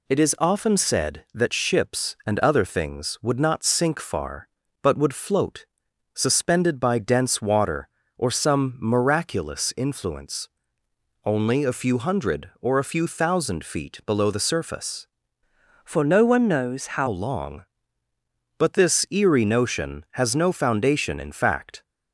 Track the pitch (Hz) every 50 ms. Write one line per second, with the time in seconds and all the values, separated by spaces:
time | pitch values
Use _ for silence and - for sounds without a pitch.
0 | _ _ 135 143 156 147 - - 156 170 196 202 - 226 208 190 - - 120 92
1 | 76 76 71 76 - _ - 101 120 - - - - - 190 160 101 _ - -
2 | - - - _ _ 110 104 98 - 139 151 127 95 - - 90 80 71 71 71
3 | - - - _ - 117 123 120 151 156 160 - - - - - 170 165 156 -
4 | - - - 78 69 67 71 71 - _ _ _ _ _ _ _ - 143 131 -
5 | 147 147 - - - - 196 185 120 - _ - - _ _ _ _ _ _ _
6 | _ _ _ - - 135 - - - - 170 175 180 175 151 127 127 123 120 120
7 | 101 - 123 123 127 123 - - 113 101 104 107 104 87 78 71 69 _ _ _
8 | _ _ _ - - 127 - - - 151 143 139 135 131 123 - - 113 120 123
9 | 123 135 147 160 170 - - 101 80 76 71 - - - - - 127 143 135 -
10 | - 90 76 69 69 - - - - _ _ _ _ _ _ _ _ _ _ _
11 | _ _ _ _ _ 104 104 107 107 110 123 139 147 127 123 - - 127 123 120
12 | 117 170 196 202 139 95 76 71 - - _ _ - 120 131 135 135 - - 165
13 | 165 165 - - 165 165 185 185 147 - 90 78 - - - 87 71 67 - -
14 | _ - 107 104 104 104 92 - - - 165 165 156 - - - - - - -
15 | - _ _ _ _ _ _ _ _ _ _ _ _ _ _ _ _ - - 175
16 | 147 143 175 208 240 233 247 247 240 214 165 135 127 123 127 135 - - - 156
17 | 139 131 101 87 95 127 139 90 69 71 71 73 - _ _ _ _ _ _ _
18 | _ _ _ _ _ _ _ _ _ _ _ _ 160 160 - 190 185 160 - -
19 | - _ - 196 208 185 151 123 110 101 113 120 127 110 - - 76 69 69 73
20 | - _ - - 127 113 117 151 170 185 175 - 151 123 113 104 101 135 151 143
21 | - - 78 71 67 73 - - 123 110 78 67 - - - - _ _ _ _
22 | _ _